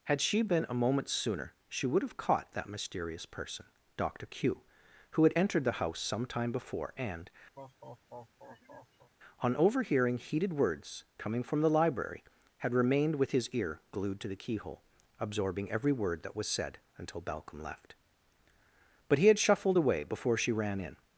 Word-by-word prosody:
Had 145 -2 +2
she 205 +9 +4
been 175 -8 +2
a - - -6
moment 125 +3 +1
sooner - - -1 0.2
she - - -1
would - - +3
have - - -6
caught - - 0
that - - -6
mysterious 90 -5 -6
person, - - -9 0.3
Doctor - - -4
Q, - - -2 0.5
who 160 - +4
had 160 - +8
entered 170 -4 +2
the 120 - +2
house 80 +1 -3
some 120 - -2
time 120 -1 -3
before, 125 +1 -6
and, 100 -9 -6 2.1
on 125 0 +2
overhearing 150 - +4
heated 155 - -2
words 145 - -1
coming 115 +4 -3
from 150 +5 -1
the 160 0 +5
library, 160 +1 +2 0.4
had 125 0 -2
remained 140 +5 +4
with 135 -2 +1
his 125 -4 +1
ear 110 -11 -3
glued 100 0 -4
to 110 - -6
the 95 - -7
keyhole, 110 +1 -7 0.4
absorbing 100 -3 -3
every 130 +7 +2
word 95 - -2
that - - -10
was - - -3
said - - -2 0.2
until - - -10
Balcom 75 +1 -9
left. 70 - -12 1.1
But 145 -1 +6
he 205 - +7
had 215 -1 +10
shuffled 195 -3 +5
away 160 - +4
before 115 - -1
she 120 - +2
ran 105 -3 -1
in. 90 - -10
125 Hz, 165 wpm, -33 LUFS, 105-155 Hz, 2.1 s, had